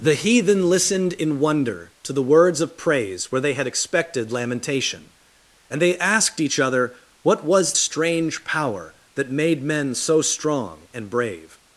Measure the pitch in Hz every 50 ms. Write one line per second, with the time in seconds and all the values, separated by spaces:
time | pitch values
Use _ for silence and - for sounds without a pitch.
0 | 117 156 147 143 - 208 233 247 196 185 208 196 185 170 180 180 - - 196 190
1 | 185 180 170 - 160 156 147 135 147 156 151 151 139 117 98 85 85 - _ _
2 | - - 131 139 131 123 147 165 175 180 170 139 165 - - - - 170 151 131
3 | 110 95 92 85 - - 127 131 131 147 131 135 135 123 - - - - - 170
4 | 160 - - 131 113 110 117 123 120 120 123 120 - - 139 135 123 - - 85
5 | 78 - _ _ _ _ _ _ _ _ _ _ _ _ 123 151 170 175 180 175
6 | 175 190 214 220 208 - - - 160 135 - 147 139 131 127 127 123 117 - -
7 | _ _ _ _ _ 160 214 220 151 151 190 190 180 - - - - - - 147
8 | 160 170 165 165 165 156 - - - - - 160 151 131 104 90 82 78 - _
9 | _ _ _ 135 135 127 131 147 156 165 160 139 131 151 156 151 143 135 120 -
10 | - - 160 160 147 - - - - 151 151 139 113 90 78 76 - - - 123
11 | 107 101 110 120 120 110 92 80 80 80 - _ _ _ _